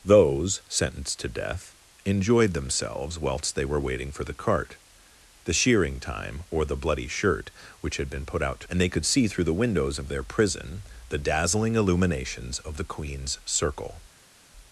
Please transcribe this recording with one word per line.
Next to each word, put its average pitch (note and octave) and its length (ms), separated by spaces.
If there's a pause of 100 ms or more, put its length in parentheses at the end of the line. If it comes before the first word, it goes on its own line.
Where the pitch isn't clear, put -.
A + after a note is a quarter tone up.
Those, F2 640
sentenced C2+ 520
to - 80
death, A1 460 (300)
enjoyed G2+ 480
themselves C#2+ 640
whilst C2+ 380
they D2 100
were D2 140
waiting C2+ 320
for C#2+ 120
the C#2+ 120
cart, - 420 (680)
the F2 80
shearing E2 460
time A1+ 520
or D#2+ 140
the C#2+ 120
bloody C#2 300
shirt, D2 440 (300)
which D#2+ 160
had C2+ 140
been C#2 160
put D#2 160
out C2+ 180
to - 80
and F2+ 100
they F2+ 100
could D#2+ 160
see B2+ 220
through F#2 160
the D#2+ 100
windows E2+ 460
of C#2 80
their C#2 160
prison F#2 600 (260)
the D2+ 100
dazzling F2 560
illuminations F2 840
of D2+ 180
the C#2+ 80
queen's C#2 580
circle. - 560 (720)